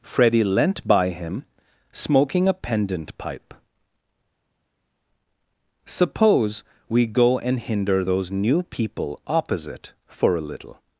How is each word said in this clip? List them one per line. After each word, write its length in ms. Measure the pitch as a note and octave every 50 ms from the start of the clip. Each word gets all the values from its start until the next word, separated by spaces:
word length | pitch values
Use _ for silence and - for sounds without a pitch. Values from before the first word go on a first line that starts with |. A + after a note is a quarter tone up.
Freddy 420 | _ - - - B2 A#2 A#2 A2+ G#2+
leant 420 | G2 F#2+ G#2+ C3+ F3+ G3 - -
by 220 | G#2+ G#2 F#2+ F#2 F#2
him, 360 | F2 E2 E2+ E2 F2+ C3 - _ _ _ _ _ _ _ _ _
smoking 580 | - - - - D3 C3+ D3 D3 - F3+ F#3
a 60 | F#3+ F#3
pendant 640 | _ - - A#2+ G#2+ G#2 F#2+ F#2+ E2 D#2 - -
pipe. 360 | - - D2+ C#2 C2 _ _ - _ _ _ _ _ _ _ _ _ _ _ _ _ _ _ _ _ _ _ _ _ _ _ _ _ _ _ _ _ _ _ _ _ _ _ _ _ _ _ _ _ _ _ _ _ _
"Suppose 800 | - - - F#3 - _ - A3 A3 F#3+ C3+ A2 G#2+ G#2+ - _ _ _ _ _ _
we 160 | A2+ B2 A#2+
go 340 | A2+ G#2+ B2 A#2+ A#2+ C3 A#2
and 180 | - B2 C3 B2
hinder 460 | - - A2 G#2 G2 G2 F#2+ F#2+
those 280 | F#2 F#2+ F#2 F#2+ F#2 F2
new 340 | G2 G2 G2+ A2 C#3 F3 F3+
people 580 | _ - - A2+ G#2+ _ - D#2+ D2 D2 - _
opposite 680 | - D3+ E3 - - G2+ E2+ D2+ D2+ C#2+ - - - _ _ _
for 300 | _ - - - G#2 F2+
a 60 | E2
little." 400 | D#2 D2 C#2+ - - A1 - _ _ _ _